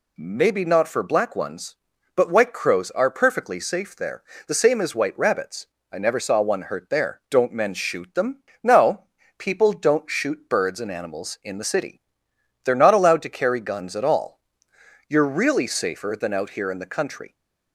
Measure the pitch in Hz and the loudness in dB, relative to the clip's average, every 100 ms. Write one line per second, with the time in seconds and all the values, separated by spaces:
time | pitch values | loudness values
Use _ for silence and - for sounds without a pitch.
0 | _ - 82 110 190 196 170 165 160 123 | _ -16 -12 0 0 0 0 2 2 -4
1 | 92 160 233 98 73 82 - _ _ _ | -2 -2 -2 -6 -6 -8 -16 _ _ _
2 | _ - 170 180 240 - 147 95 90 - | _ -2 2 2 2 0 0 0 0 -2
3 | 131 - 254 - - 90 - 180 196 - | -2 2 0 0 -8 -10 -6 -8 -8 -10
4 | 85 60 _ - - 151 233 240 175 113 | -10 -10 _ -20 -6 2 4 4 -2 0
5 | 98 - 185 202 - - - _ _ 95 | -2 0 -2 -2 -6 -14 -18 _ _ -2
6 | 104 123 - 113 107 98 87 95 _ 147 | -2 0 0 2 2 -2 -4 -10 _ -4
7 | 123 - _ 131 120 113 104 90 - 90 | -4 -8 _ 2 2 -2 -6 -4 -6 -8
8 | 90 - 226 277 _ _ 220 226 120 202 | -6 -4 -4 -6 _ _ 6 8 6 2
9 | _ _ _ _ - 190 214 196 156 151 | _ _ _ _ -8 2 2 4 2 0
10 | - - 143 - _ 113 92 92 107 87 | -2 -6 -6 -8 _ 0 0 -4 -10 -10
11 | 87 78 92 - 104 98 107 196 - _ | -10 -12 -12 -12 -12 -10 -4 -4 -4 _
12 | _ _ _ _ _ _ - 127 160 208 | _ _ _ _ _ _ -2 6 6 8
13 | 175 165 139 - 131 123 104 101 90 101 | 4 4 0 -4 -2 -2 -6 -8 -8 -4
14 | 135 131 50 _ _ _ _ _ - _ | 0 -2 -4 _ _ _ _ _ -20 _
15 | _ 151 143 139 269 254 120 - 92 73 | _ 2 2 2 0 0 -2 -4 -6 -6
16 | 101 104 110 98 101 - 95 92 92 - | -8 -6 -4 -4 -4 -6 -6 -6 -8 -6
17 | 139 - 52 _ _ _ _ | -8 -10 -18 _ _ _ _